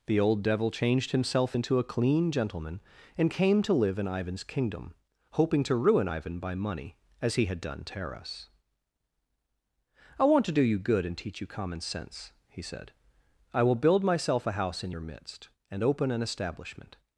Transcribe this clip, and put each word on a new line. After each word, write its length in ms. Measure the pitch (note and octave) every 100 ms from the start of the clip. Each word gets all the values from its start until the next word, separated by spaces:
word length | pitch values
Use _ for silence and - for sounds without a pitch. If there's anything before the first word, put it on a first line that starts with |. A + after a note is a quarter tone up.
| -
The 120 | G#2
old 240 | G#2 A2
Devil 280 | G#2 G#2+ A2+
changed 400 | - A#2+ B2+ -
himself 440 | C3 B2 C3 B2+
into 260 | A#2+ A#2 B2+
a 40 |
clean 480 | B2 - B2 D#3 E3+
gentleman 480 | C3+ G#2+ F2 D#2 F2 _ - - -
and 140 | E3
came 300 | - F#3+ G#3
to 100 | G3+
live 260 | D#3+ G2+ F#2+
in 80 | G2
Ivan's 360 | F#2 F2+ F#2
kingdom, 520 | - C#3+ A#2+ - B1+ - _ _ _
hoping 320 | - D#3+ D3+
to 100 | C3+
ruin 320 | B2 D3+ G#3
Ivan 340 | F#2 E2 F2 F2
by 160 | F#2
money, 420 | F#2 G#2 F#2 D#2+ _ _ _
as 160 | A#2+ A#2+
he 100 | G2
had 140 | F2+
done 220 | D#2+ C#2+
Taras. 640 | E2 G2+ E2 A#1+ - - - _ _ _ _ _ _ _ _ _ _ _ _ _ _ _ - -
"I 60 |
want 200 | C4+ D4+
to 80 | F#3+
do 80 | D3
you 180 | B2 G#2
good 280 | G#2 G#2+ F2
and 100 | F2
teach 240 | G#2+ -
you 60 | G2
common 340 | - F#2+ E2+
sense," 520 | - E2+ - - - _ _
he 140 | -
said. 300 | E2 - - _ _ _ _ _ _
"I 80 | C3
will 120 | B2
build 300 | A#2+ D3+ F#3+
myself 420 | F#3+ E3+ - B2+ A#2
a 60 |
house 300 | G2+ F#2+ F2
in 80 | F#2
your 120 | E2+
midst 500 | D#2+ D2+ - - - _ _
and 140 | G2
open 260 | A#2 C#3+ C3
an 140 | A#2
establishment." 720 | A2+ - F2+ - - - - - _